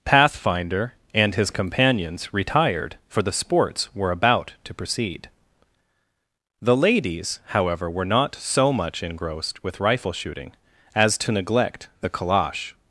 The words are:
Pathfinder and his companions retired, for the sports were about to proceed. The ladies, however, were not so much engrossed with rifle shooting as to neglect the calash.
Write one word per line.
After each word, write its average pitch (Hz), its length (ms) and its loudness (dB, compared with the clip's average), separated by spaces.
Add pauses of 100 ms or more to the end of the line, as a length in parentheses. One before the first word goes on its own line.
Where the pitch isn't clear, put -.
Pathfinder 101 880 2 (200)
and 104 220 2
his 107 160 2
companions 95 800 0
retired, 101 640 0 (100)
for - 140 -2
the 95 100 -2
sports - 640 0
were 95 180 -2
about 95 420 2 (100)
to - 100 -14
proceed. - 560 -6 (1300)
The 120 140 4
ladies, 135 720 0
however, 87 420 0
were 90 160 -4
not 120 300 0
so - 360 2
much 90 320 -4
engrossed 82 600 -8
with 92 160 -6
rifle 104 320 0
shooting 76 420 -10 (400)
as 107 260 4
to - 120 -2
neglect 107 580 -2 (120)
the 92 80 -4
calash. 90 640 -2 (160)